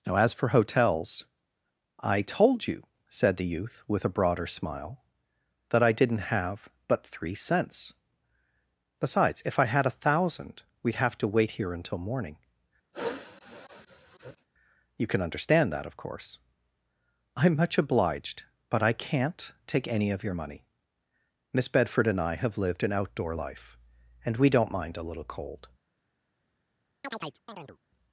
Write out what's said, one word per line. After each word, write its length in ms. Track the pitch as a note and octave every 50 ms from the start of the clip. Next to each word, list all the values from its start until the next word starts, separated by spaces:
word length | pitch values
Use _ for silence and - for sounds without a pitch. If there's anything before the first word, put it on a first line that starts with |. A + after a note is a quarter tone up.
| _
Now, 100 | - F#2
as 180 | G2 A2 A#2 -
for 160 | - - A#2+
hotels" 760 | - B2 G#2+ - - C3 A#2+ G#2 E2+ D#2+ F2 - - - - _ _ _ _ _ _ _ _ _ _ _ _ _ _ -
"I 220 | - A2 G2+ G2+
told 460 | G#2 - - - G3+ C4 C4 A3+ -
you," 160 | - E2+ - - _ _ _ _
said 300 | _ - - - G2+ F#2
the 80 | F2+ F#2
youth, 380 | F2 E2+ D#2+ G2 A#2+ - - _
with 160 | - G#2 G2 -
a 120 | G#2 F#2
broader 320 | - F#2+ F2 F2 E2 E2+
smile, 560 | - - - - D#2+ C#2+ C#2 C#2+ E2+ C3+ _ _ _ _ _ _ _ _ _ _ _ _ _ _ _
"that 140 | - A#2 A#2+
I 80 | A#2
didn't 400 | A2+ - C3 A#2+ A#2 G#2+ F#2 - A#2+
have 340 | G2+ F2+ F2+ G2+ - - - _ _ _
but 180 | - B2+ - -
three 300 | - - - - D#2+ G2
cents. 580 | - - - - - - - - - - - - _ _ _ _ _ _ _ _ _ _ _ _ _ _ _ _ _ _ _ _ _
Besides, 440 | - C#3+ - G#3 E3 F#2+ D#2 - -
if 140 | C3 - -
I 60 | C3+
had 200 | G#2+ A#2 C#3+ C3+
a 120 | B2+ -
thousand, 680 | _ - D3+ D3 E3 F#3 E3+ - - C#2 - - - _ _ _ _
we'd 200 | - B2 A2 -
have 160 | C3 A#2+ - -
to 80 | -
wait 240 | G#2+ G2 A2+ A2 G#2
here 220 | - - G#2 F2+ F2
until 260 | E2+ F2 - G#2 F2
morning. 400 | F2 G#2 B2+ C3+ G#2 D2+ D2+ _ _ _ _ _ _ _ _ _ _ _ _ - A2+ A#2 - - - - - - - - A#2 A#2 - - - - - - - - - - - - - B2 - _ _ _ _ _ _ _ _ _ _ _ _
You 100 | - A#2+
can 140 | - - G2+
understand 500 | F2+ E2 - - - - D3+ E3 D3 F#2
that, 140 | D2+ C#2+ D2
of 100 | E2+ -
course. 420 | - - - - - - - - - _ _ _ _ _ _ _ _ _ _ _ _ _ _ _ _ _ _ _
I'm 200 | - C#3+ F3+ D#3+
much 220 | C#3+ E3+ - -
obliged, 680 | - D#3 C3+ C#3 A#2 F#2+ E2 D2+ D2 - - - - - _ _ _ _ _
but 100 | - A2
I 120 | G#2+ A2+
can't 600 | A#2+ - - - - C3+ B2 D3+ - - - - _ _ _
take 200 | - - C3+ B2+
any 240 | A#2+ A#2 G#2+ G#2 G2+
of 120 | G2+ F#2+
your 120 | - G#2+ F2+
money. 320 | E2+ D#2 D2 D2 - _ _ _ _ _ _ _ _ _ _ _ _ _ _ _ _ _ _
Miss 160 | - C3 B2
Bedford 400 | - - C3+ A#2+ - - - A2+
and 120 | A2+ G2 F#2
I 160 | E2 E2+ E2
have 220 | D#2+ C3 A#2 -
lived 260 | - G2 F2+ F2 - -
an 100 | G2+ G2+
outdoor 420 | G2+ G2+ - _ - F2+ E2 E2
life, 460 | D#2+ D2 C#2 C2+ - - - - - _ _ _ _ - _ _ _ -
and 140 | A#2+ A2+
we 120 | A#2 C#3 C#3
don't 280 | B2+ B2 A2 - G2 F#2
mind 180 | D#2 E2 E2
a 60 | F2 E2
little 220 | E2+ E2 D#2+ D2+
cold. 440 | - - - D2 C#2 D2+ - - _ _ _ _ _ _ _ _ _ _ _ _ _ _ _ _ _ _ _ _ _ _ _ _ _ _ _ - C4+ A#3+ A3 - D3+ - _ _ - G#3+ F3+ D3 A2+ F2 _ _ _ _ _ _ _